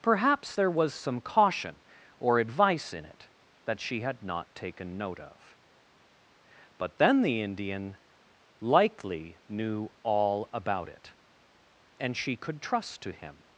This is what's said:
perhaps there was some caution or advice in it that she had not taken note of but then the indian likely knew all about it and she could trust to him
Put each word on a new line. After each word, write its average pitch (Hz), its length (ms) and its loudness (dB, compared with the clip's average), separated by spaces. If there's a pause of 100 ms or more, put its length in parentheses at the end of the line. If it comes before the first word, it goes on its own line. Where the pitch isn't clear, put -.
perhaps 226 560 2
there 190 160 2
was 160 240 2
some 123 260 -4
caution 175 560 2 (420)
or 120 200 4
advice 147 540 2
in 78 120 -8
it - 240 -20 (360)
that 110 160 -2
she 117 200 -4
had 123 220 -6
not 87 320 -6
taken 90 420 -10
note 98 220 -6
of - 380 -20 (1200)
but - 220 -6
then 262 220 6
the 123 200 2
indian 98 560 -6 (640)
likely 107 760 0 (100)
knew 107 420 -4 (120)
all 104 500 0
about 95 360 -4
it - 260 -20 (840)
and 123 160 -4
she 123 220 -4
could 151 240 -8
trust - 420 -4
to 92 100 -8
him 73 320 -16 (120)